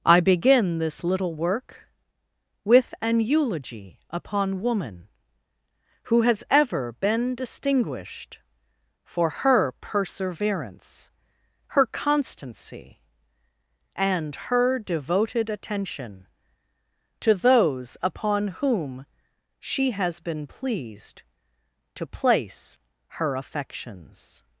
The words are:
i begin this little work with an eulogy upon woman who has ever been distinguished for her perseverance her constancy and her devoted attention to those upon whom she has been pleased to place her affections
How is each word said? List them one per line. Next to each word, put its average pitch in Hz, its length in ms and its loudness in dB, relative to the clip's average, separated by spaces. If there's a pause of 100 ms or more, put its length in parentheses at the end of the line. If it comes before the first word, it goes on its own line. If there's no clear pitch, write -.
i 175 140 8
begin 180 600 4
this 160 240 -4
little 180 320 0
work 175 520 -4 (760)
with 240 380 6
an 226 160 2
eulogy 196 800 -2 (100)
upon 190 500 -2
woman 175 500 -4 (960)
who 233 180 4
has 226 260 0
ever 156 440 2
been 233 420 -2
distinguished 170 1040 -4 (640)
for 170 260 0
her 190 500 2
perseverance 185 1300 -4 (680)
her 269 80 6
constancy - 1160 -4 (920)
and 175 400 0 (140)
her 247 300 2
devoted 202 720 0
attention 139 760 -6 (960)
to 220 160 4
those 175 680 4
upon 208 460 0
whom 165 580 -2 (540)
she 269 320 -2
has 185 280 -2
been 156 280 -6
pleased 135 760 -6 (720)
to - 140 -6
place - 720 -2 (400)
her 147 160 0
affections - 1080 -10 (180)